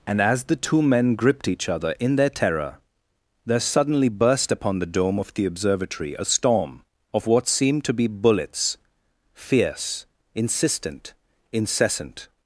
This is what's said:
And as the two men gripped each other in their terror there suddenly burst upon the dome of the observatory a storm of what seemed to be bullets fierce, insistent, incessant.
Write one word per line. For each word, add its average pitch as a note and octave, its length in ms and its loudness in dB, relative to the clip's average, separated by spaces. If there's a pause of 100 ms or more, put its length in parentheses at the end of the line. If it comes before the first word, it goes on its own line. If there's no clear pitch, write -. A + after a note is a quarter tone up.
And G2+ 160 0
as B2 240 2
the E3 100 0
two - 260 0
men B2 340 4
gripped A#2 320 2
each - 220 -4
other E2 300 -2
in C3 160 0
their C#3 140 2
terror D#2+ 480 -2 (680)
there A#2 160 0
suddenly C#3+ 500 2
burst A#2 420 2
upon G2 260 -2
the F2 140 -4
dome F#2+ 280 0
of G2 140 -8
the G2+ 120 0
observatory F#2 720 -2
a - 80 -6
storm F2 580 0 (280)
of A2 160 -2
what A#2 200 4
seemed C#3+ 360 0
to C3 100 -2
be A#2 140 0
bullets G2+ 680 0 (560)
fierce, - 720 -2 (300)
insistent, - 800 -4 (380)
incessant. - 760 -4 (160)